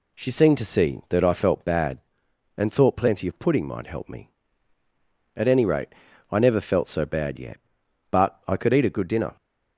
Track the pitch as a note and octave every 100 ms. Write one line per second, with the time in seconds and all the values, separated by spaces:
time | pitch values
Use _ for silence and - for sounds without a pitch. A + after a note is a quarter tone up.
0 | _ - - - D#3 D3 A2 - D#2+ B1
1 | _ F2 F2+ E2+ G2 D2+ - E2+ D2+ B1+
2 | _ _ _ _ _ - G#2+ - C3 -
3 | A#2 G2+ F2+ - - B2 C#2+ A#1 A#1+ -
4 | - A#1+ G#1 _ _ _ _ _ _ _
5 | _ _ _ - A2+ C3 G#2 D2 - -
6 | _ _ _ G2+ B2 G#2+ - F#2 - -
7 | D2 D#2+ D2 C2 B1 G#1 _ _ _ _
8 | _ F#2 F#2+ _ - F#2+ A#2 C3+ A2+ G#2+
9 | F2+ A2+ E2 - _ _ _